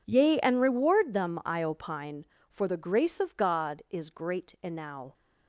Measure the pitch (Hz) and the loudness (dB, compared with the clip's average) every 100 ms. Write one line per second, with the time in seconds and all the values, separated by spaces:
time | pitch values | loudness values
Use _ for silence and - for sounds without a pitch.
0 | - 240 294 311 - 247 262 247 294 403 | 4 6 6 4 2 4 2 2 4 4
1 | 339 196 175 170 - 170 160 156 - 151 | 2 -2 -2 -4 -4 -2 -2 -4 -8 -8
2 | 147 147 - _ _ - 196 175 175 208 | -8 -12 -14 _ _ -4 -2 -2 0 0
3 | 339 - 370 - 190 165 156 151 - 175 | 2 -2 -4 0 0 2 -2 -6 -8 -8
4 | 156 - 165 180 - - 180 160 151 139 | -8 -8 -4 -4 -8 -12 -10 -8 -10 -12
5 | 131 _ _ _ | -14 _ _ _